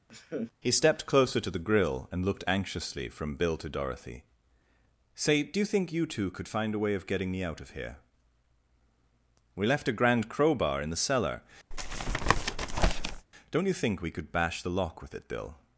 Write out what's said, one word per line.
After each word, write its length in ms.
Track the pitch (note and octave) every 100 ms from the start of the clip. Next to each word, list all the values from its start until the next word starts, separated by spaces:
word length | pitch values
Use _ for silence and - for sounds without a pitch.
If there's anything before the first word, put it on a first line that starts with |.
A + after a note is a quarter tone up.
| _ - - D3 A2+ _
He 80 | B2
stepped 360 | A#2+ D#3 D#3 -
closer 340 | C#3+ B2+ A#2+
to 100 | G2
the 140 | F2
grill 420 | E2 G#2+ E2 C2 -
and 120 | F2
looked 200 | F#2 G2 -
anxiously 600 | F#2+ F#2 - - - A#1+
from 260 | - D2+
Bill 220 | C2+ E2+ D#2+
to 120 | D2+
Dorothy. 540 | C#2+ C2+ B1 - A#1+ _ _ _ _ _ _ _ _ _
"Say, 300 | - - D3+
do 160 | C#3+ G3+
you 60 |
think 260 | G#3 G#3 E3+
you 160 | E3 D#3+
two 240 | - F#2+
could 160 | - F2+
find 260 | A2 A2
a 60 | G#2+
way 160 | G#2
of 120 | G2 -
getting 260 | F#2+ F#2
me 100 | F#2
out 160 | F2+ D2
of 120 | D2
here?" 260 | - A#1+ C2 _ _ _ _ _ _ _ _ _ _ _ _ _ _ _ -
"We 100 | G#2
left 220 | C#3 -
a 100 | G#2+
grand 300 | A#2+ A#2+ A2
crowbar 520 | - D3+ B2+ D2+ C#2
in 80 | D2+
the 140 | E2+
cellar! 400 | - C3+ E2 A#1 - - - - - - - - - - - - - - - - - - - - -
Don't 140 | D3+ F#3+
you 80 |
think 280 | F3+ B2 F2+
we 80 | E2
could 220 | F2+ D#2
bash 320 | F2 E2+ -
the 60 | F2+
lock 300 | F2+ F2 -
with 140 | -
it, 140 | - -
Bill?" 300 | A#1 G#1 - _